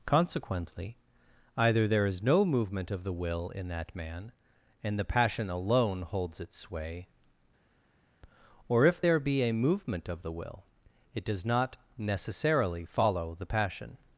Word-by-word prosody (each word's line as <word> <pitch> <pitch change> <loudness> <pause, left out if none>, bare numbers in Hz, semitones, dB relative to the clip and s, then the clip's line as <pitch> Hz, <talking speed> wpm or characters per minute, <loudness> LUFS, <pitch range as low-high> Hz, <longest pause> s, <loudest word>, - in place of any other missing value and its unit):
Consequently, 95 - 0 0.6
either 115 -1 +5
there 105 -1 +4
is 95 0 -2
no 165 - +6
movement 105 - -1
of 95 -3 -4
the 95 -1 -3
will 85 0 -4
in 95 -2 -8
that 85 +2 -7
man, 85 +5 -9 0.5
and 105 -1 -2
the 100 - -1
passion 115 -3 +2
alone 95 +2 +2
holds 90 -1 -5
its - - -9
sway: 80 +3 -8 1.6
or 120 +3 +6
if 175 +2 +5
there 170 -3 +5
be 140 -1 +1
a 115 -2 +2
movement 130 - 0
of 85 -1 -6
the 80 - -6
will, 85 0 -11 0.5
it - - -5
does 105 -3 -3
not 125 +2 +1 0.2
necessarily 105 - 0
follow 85 -2 0
the 95 - -8
passion. 105 -1 -2
100 Hz, 150 wpm, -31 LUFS, 90-120 Hz, 1.6 s, no